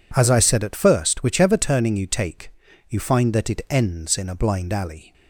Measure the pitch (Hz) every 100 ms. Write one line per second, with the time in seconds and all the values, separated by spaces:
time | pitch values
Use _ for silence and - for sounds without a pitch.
0 | _ - 120 123 - 117 107 - 202 117
1 | 80 - 95 - 180 214 - 135 113 101
2 | 95 - 90 - - - _ - _ 101
3 | - 127 120 110 - 107 - 139 110 85
4 | 80 - 92 90 110 98 87 101 90 80
5 | - _